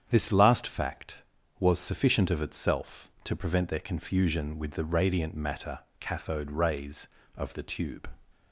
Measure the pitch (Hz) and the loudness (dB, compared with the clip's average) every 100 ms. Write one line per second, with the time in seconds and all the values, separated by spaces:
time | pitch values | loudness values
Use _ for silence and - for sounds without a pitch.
0 | _ 117 - 98 107 123 - - 69 - | _ 2 4 8 8 6 0 -4 -4 -6
1 | - - _ _ _ _ 90 87 - 95 | -18 -20 _ _ _ _ 4 4 0 2
2 | 135 - 92 78 76 - - 71 - - | 2 4 2 0 -2 0 0 0 -2 -16
3 | - _ - 85 87 90 87 80 - 85 | -20 _ -8 -4 0 0 0 -4 -4 -6
4 | - 92 90 80 76 78 76 - 78 82 | 0 2 2 0 -4 -6 -6 -4 0 2
5 | 92 90 80 76 76 71 73 69 _ _ | 2 0 -2 -4 -6 -4 -8 -10 _ _
6 | - 82 - 78 73 76 85 73 71 73 | -8 -8 -4 -6 -4 0 0 0 -6 -10
7 | - _ _ - 71 - - - 78 53 | -10 _ _ -8 -8 -6 -8 -4 -4 -6
8 | - - - _ _ | -12 -14 -20 _ _